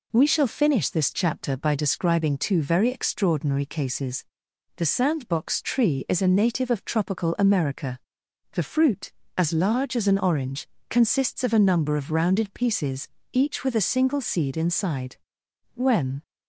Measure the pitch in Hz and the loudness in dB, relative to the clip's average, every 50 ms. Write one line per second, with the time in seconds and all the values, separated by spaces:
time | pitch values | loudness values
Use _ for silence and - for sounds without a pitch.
0 | _ _ - 226 277 294 - 311 285 233 - - 294 302 294 202 143 - - 160 | _ _ 4 4 4 4 4 0 0 0 2 0 2 2 2 2 0 0 -2 -2
1 | 151 - - - 185 165 139 - - 147 135 135 - 156 147 143 151 143 - - | -2 -2 -2 0 0 0 -2 -2 -4 -4 -4 0 0 0 0 0 -2 -4 -2 0
2 | - 175 170 165 156 151 143 139 - - 202 170 143 143 165 180 214 247 240 - | 0 0 2 2 0 0 -2 -2 -2 0 0 0 2 2 2 2 2 0 -2 -2
3 | - - - - 202 175 160 147 - 143 139 139 139 _ - 156 139 127 - - | -6 -8 -2 0 0 2 2 2 0 0 0 0 -2 _ -4 -4 -4 -4 -4 -4
4 | 135 127 131 - - _ _ _ _ _ _ _ _ _ _ - 170 - - - | -4 -4 -6 -8 -12 _ _ _ _ _ _ _ _ _ _ -4 -4 -4 0 0
5 | 247 285 320 311 240 _ 170 160 - - - - - - - - 254 175 139 135 | 0 0 0 -2 -4 _ -4 -4 -2 -4 -8 -6 -6 -4 0 2 2 2 2 -2
6 | - - 185 - 196 185 185 196 214 240 - - 262 226 240 196 _ - - 226 | -2 -2 -2 0 2 2 4 4 2 0 0 -2 -2 -2 -2 -4 _ -4 -2 -2
7 | 196 - 185 - 175 160 165 - 196 196 202 185 160 143 139 - - 131 123 - | -2 -2 -4 -2 -2 -2 0 2 2 4 4 4 2 0 -2 -4 -6 -6 -6 -8
8 | _ _ _ _ _ _ _ _ _ _ - 190 156 - - 311 320 277 190 - | _ _ _ _ _ _ _ _ _ _ -6 -6 -6 -2 0 2 2 2 2 -2
9 | - - _ - - - _ - 175 156 165 160 175 202 226 254 269 262 - 240 | -8 -20 _ -20 -20 -8 _ -2 -2 0 0 0 2 2 0 0 -2 -2 -4 -2
10 | 190 196 196 196 - 185 165 143 131 127 135 - - _ - - _ _ - 240 | 0 2 2 2 2 0 0 0 -2 -4 -6 -8 -12 _ -20 -20 _ _ 2 2
11 | 233 - - 269 262 - - - - 220 226 214 202 190 180 170 151 151 147 151 | 2 2 2 -2 -2 -2 -4 -4 -2 2 4 4 4 4 4 2 2 2 0 -2
12 | 139 147 156 160 165 180 190 202 220 - _ - 247 240 214 - 151 135 131 131 | 0 0 0 0 2 2 2 0 0 -4 _ -2 -2 -2 0 -2 -2 -4 -4 -6
13 | - _ - - _ _ - 247 269 294 - - - 269 220 220 - - - 254 | -8 _ -18 -20 _ _ 0 0 0 0 -2 -4 -4 -2 0 0 -2 0 0 2
14 | 262 254 277 285 - - - 175 147 135 135 160 160 175 - - - 175 147 131 | 2 2 0 -2 -4 -2 -2 0 0 0 0 0 -2 0 -2 -2 -2 -2 -2 -4
15 | 127 127 - _ _ _ _ _ _ _ _ _ _ _ _ 240 254 262 240 170 | -6 -8 -10 _ _ _ _ _ _ _ _ _ _ _ _ -2 0 2 2 2
16 | 135 131 135 143 _ _ _ _ _ | 0 -2 -4 -6 _ _ _ _ _